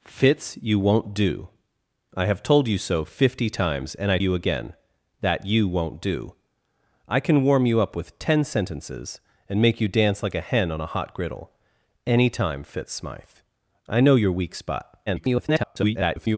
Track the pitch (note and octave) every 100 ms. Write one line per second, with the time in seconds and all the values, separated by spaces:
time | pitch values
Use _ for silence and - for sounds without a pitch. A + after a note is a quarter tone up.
0 | - - C3 D3 - - A2+ G#2 G2 A2
1 | - G2+ G2 G1+ - _ _ _ _ _
2 | _ - F#2 G2 - D3 B2 G2 - E2+
3 | D#2+ - B2+ - A2+ - F2 C#2 C2+ -
4 | G2+ F#2 F#2 F2+ F2+ C#2 A1+ - _ _
5 | _ _ F#2+ E2 G2+ A2 G2 F2 E2 D#2+
6 | G2+ D2 G#1+ _ _ _ _ _ _ _
7 | - B2+ - D3 C3+ C#3 B2 A2+ G2 F2
8 | - _ - D3+ D3 A#2 F#2 D2 - B1
9 | B1+ - _ _ _ G2 A#2 A2 G#2+ A2
10 | G#2 G2 G2+ F2 - A#2+ F2+ D#2 D#2 F#2+
11 | - - E2+ - - _ _ _ _ _
12 | - B2 B2 - F2+ C#2+ - F2+ - -
13 | D2 - - _ _ _ _ _ - A2+
14 | C3+ C3 G2+ F2+ F2 - - C#2 - _
15 | - F2 C3 B2 - D#3 - - G#2 G#2+
16 | F2+ - A2